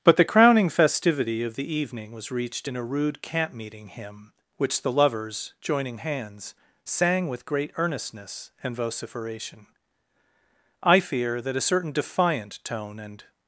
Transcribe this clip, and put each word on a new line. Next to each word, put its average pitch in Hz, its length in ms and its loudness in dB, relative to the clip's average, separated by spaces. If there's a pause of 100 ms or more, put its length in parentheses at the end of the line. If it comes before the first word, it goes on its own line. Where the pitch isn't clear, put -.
But 165 140 10
the 170 80 6
crowning 220 440 8
festivity 139 720 2
of 113 120 -4
the 151 180 -6
evening 117 380 -6
was 113 200 -12
reached 123 380 -6
in 127 100 -4
a 123 60 -4
rude 143 380 -2
camp 165 320 -4
meeting 107 360 -12
hymn, 104 420 -14 (260)
which - 260 0
the 131 100 0
lovers, 117 680 0
joining 135 360 -4
hands, 107 580 -8 (300)
sang 180 420 0
with 127 180 -6
great 143 320 -2
earnestness 123 720 -6 (120)
and 123 120 -4
vociferation. 113 920 -6 (1120)
I 180 200 6
fear 120 400 -2
that 127 160 -4
a 131 40 0
certain 180 300 0
defiant 143 720 0
tone 107 360 -8
and 104 240 -14 (240)